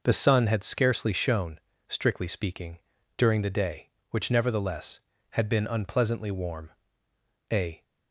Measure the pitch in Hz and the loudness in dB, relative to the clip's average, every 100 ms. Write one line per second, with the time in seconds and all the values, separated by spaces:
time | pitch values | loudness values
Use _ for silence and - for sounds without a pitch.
0 | - - 147 131 113 107 - - 127 120 | 4 4 6 4 4 0 0 2 2 2
1 | 113 98 - 110 87 80 _ _ _ - | -2 -2 0 0 -2 -10 _ _ _ 0
2 | 127 - 87 - 98 - 85 85 _ _ | 0 0 -4 -2 -4 -6 -12 -12 _ _
3 | _ - 117 110 101 95 92 80 - _ | _ 2 2 4 0 -2 -2 -4 -18 _
4 | _ 110 - 120 120 110 98 78 - - | _ -4 0 0 2 -2 -2 -4 -6 -6
5 | _ _ _ - 107 110 107 113 98 - | _ _ _ -4 0 0 0 -4 -2 0
6 | 113 117 104 95 90 80 78 _ _ _ | 0 -2 -4 -4 -6 -6 -12 _ _ _
7 | _ _ _ _ _ 107 87 80 _ _ | _ _ _ _ _ -2 -2 -8 _ _
8 | _ | _